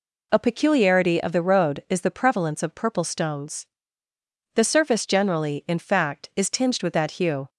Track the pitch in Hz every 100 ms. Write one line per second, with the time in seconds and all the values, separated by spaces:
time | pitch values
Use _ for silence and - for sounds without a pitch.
0 | _ _ _ 214 247 226 302 294 190 185
1 | 180 170 175 202 175 196 160 143 _ 180
2 | 185 - 269 214 160 151 165 - 226 180
3 | 170 - 160 147 147 - - _ _ _
4 | _ _ _ _ _ - 226 302 311 220
5 | - 190 202 165 151 147 - 170 - 196
6 | 151 143 - - 196 - 262 233 175 165
7 | 156 - 175 139 135